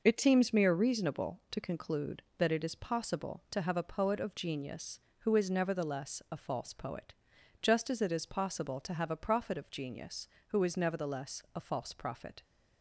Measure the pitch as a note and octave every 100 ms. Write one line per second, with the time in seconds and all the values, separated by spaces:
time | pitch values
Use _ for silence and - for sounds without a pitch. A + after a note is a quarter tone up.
0 | - A3+ C#4 C4 A#3+ G#3+ G3 E3+ A#3+ A3+
1 | E3+ - E2+ F3 _ - - E3+ - D3+
2 | C#3+ - _ - E3 D#3+ D#3+ - - A#3
3 | - E3 - D#3+ _ G#3 E3+ F3 E3+ -
4 | G3 G#3 G#3+ - F3 D3+ C#3+ D#3+ - -
5 | _ _ - A3 F#3 F#3 F#3 F#3 D#3+ C#3
6 | D3 - - D#3 - B2 - - - C#3+
7 | - - _ _ - _ A#3 A3+ - B3
8 | G3+ E3 - - F#3+ - C#3 C3+ - D#3+
9 | D#3+ D#3+ - A3+ - E3+ - - B2+ G#2
10 | - - - _ _ G#3 F3+ F3 E3+ D#3+
11 | D3 C3+ C3+ - - - - C3+ - -
12 | C3 A#2 - - _ _ _ _